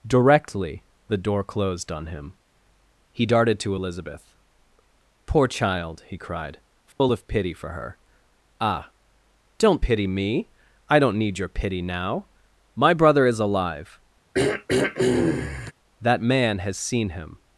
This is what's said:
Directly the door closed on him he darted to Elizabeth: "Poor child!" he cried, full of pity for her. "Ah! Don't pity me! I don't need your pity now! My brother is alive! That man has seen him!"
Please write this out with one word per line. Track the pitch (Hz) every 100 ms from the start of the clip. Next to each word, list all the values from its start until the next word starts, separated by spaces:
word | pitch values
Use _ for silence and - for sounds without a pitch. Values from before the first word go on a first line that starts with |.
Directly | 110 123 127 151 - 101 85 - _ _ -
the | 101
door | 101 101
closed | 98 107 98 87 -
on | 80 82
him | 78 73 - _ _ _ _ _ _ _
he | - 113
darted | 117 117 104
to | 104
Elizabeth: | 95 92 87 78 73 _ _ _ _ _ _ _ _ _ _ -
"Poor | 160 127
child!" | - 104 92 82 82 -
he | 90
cried, | - 85 76 71 _ _ _
full | - 135
of | 117 -
pity | 113 90
for | - -
her. | 87 - - _ _ _ _ _ _
"Ah! | 110 87 - _ _ _ _ _ _ _
Don't | 220 160
pity | - 110 98
me! | 95 98 131 - _ _ _ _
I | 151
don't | 135 101
need | 107 95
your | 90
pity | - 101 92
now! | 87 90 92 147 - _ _ _ _
My | - 147
brother | 170 156 143
is | 127 110
alive! | 104 101 90 73 - - _ _ _ 95 - - - 127 139 - 127 123 82 - 73 69 - _ _ _
That | 113 123
man | 117 131 117 101
has | 98 95
seen | - 120 104
him!" | 87 78 78 _